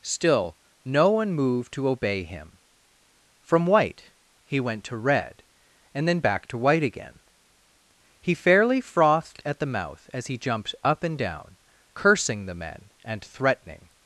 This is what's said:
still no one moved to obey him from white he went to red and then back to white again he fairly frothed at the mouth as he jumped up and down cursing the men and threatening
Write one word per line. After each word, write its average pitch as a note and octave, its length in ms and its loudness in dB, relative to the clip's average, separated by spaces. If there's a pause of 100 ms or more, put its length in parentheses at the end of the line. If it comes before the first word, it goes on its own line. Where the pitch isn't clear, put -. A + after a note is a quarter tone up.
still A2 560 0 (260)
no D3 280 4
one A3 200 0
moved B2+ 420 0
to C3+ 140 -4
obey G#2 360 -2
him E2 340 -14 (840)
from E3+ 280 2
white F3 460 2 (300)
he C#3 160 -4
went A2+ 260 -4
to A#2+ 120 -10
red A#2+ 460 -2 (500)
and D3+ 140 -2
then F3 120 0
back G2+ 280 0
to B2+ 100 -10
white C#3+ 240 2
again A2+ 380 -8 (1000)
he F3+ 140 -2
fairly A3 480 4
frothed D#3 640 0
at D3 140 -6
the C#3+ 120 -4
mouth F2 400 -8
as B2+ 140 -8
he B2+ 140 -8
jumped A2+ 340 -4 (100)
up D3+ 200 0
and D#3+ 160 -6
down E2+ 380 -8 (360)
cursing B2 540 0
the F2+ 80 -10
men E2 340 -12 (160)
and A2 180 -8
threatening - 680 -4 (160)